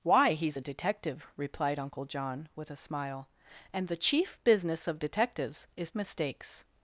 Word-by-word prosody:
"Why, 275 +2 +8
he's 155 -2 -1
a 135 - -4
detective," 160 +2 -3
replied 145 0 -1
Uncle 140 -1 -6
John, 140 +1 -5
with 155 -1 -10
a 145 - -9
smile, 135 -2 -5 0.5
"and 185 -1 -2
the 170 - -1
chief 295 - +4
business 175 -9 +5
of 160 -2 -2
detectives 155 - -1
is 170 -2 -5
mistakes." 170 - -4
155 Hz, 160 wpm, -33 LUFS, 140-180 Hz, 0.5 s, Why